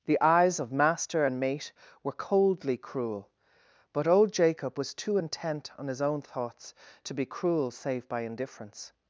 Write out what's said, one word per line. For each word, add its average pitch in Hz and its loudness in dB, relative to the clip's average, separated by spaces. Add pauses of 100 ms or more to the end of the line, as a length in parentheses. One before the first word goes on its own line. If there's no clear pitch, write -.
The 151 2
eyes 170 4
of 120 -6
master 151 2
and 127 0
mate 135 -4 (300)
were 139 -6
coldly 190 0
cruel; 113 -6 (640)
but 147 -2
old 196 6
Jacob 160 0
was 135 -6
too 208 -2
intent 160 -4
on 139 -8
his 131 -4
own 147 0
thoughts - -8 (300)
to 143 -10
be 131 -2
cruel 156 0
save 127 -6
by 120 -4
indifference. 113 -10 (180)